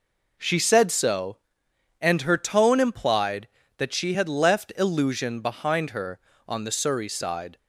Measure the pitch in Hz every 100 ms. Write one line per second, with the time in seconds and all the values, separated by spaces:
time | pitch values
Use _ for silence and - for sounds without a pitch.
0 | _ _ _ _ - 175 - 226 214 -
1 | 123 98 92 101 _ _ _ _ _ _
2 | 165 175 139 170 - 208 226 254 254 -
3 | 127 110 101 101 104 _ _ _ 135 -
4 | 180 180 175 143 165 208 - - 190 160
5 | 135 127 123 117 113 120 151 160 156 113
6 | 92 92 _ _ - 113 110 - 151 131
7 | 107 - 90 85 87 82